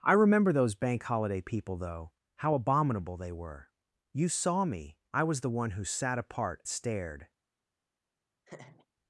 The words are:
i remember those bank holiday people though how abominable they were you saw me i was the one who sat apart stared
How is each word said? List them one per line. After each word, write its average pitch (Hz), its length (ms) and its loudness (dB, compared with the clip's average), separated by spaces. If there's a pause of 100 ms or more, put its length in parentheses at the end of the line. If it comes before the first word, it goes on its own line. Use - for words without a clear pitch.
i 160 100 6
remember 208 380 8
those 123 240 4
bank 123 280 -2
holiday 107 380 -2
people 98 360 -4
though 85 340 -8 (240)
how 151 200 0
abominable 123 640 0
they 87 140 -8
were 82 380 -12 (440)
you 165 160 0
saw 185 360 -2
me 80 340 -6 (140)
i 143 100 0
was 156 180 -2
the 131 80 -2
one 117 220 -2
who 98 140 -8
sat 127 340 -4
apart 101 480 -6
stared 92 600 -8 (1800)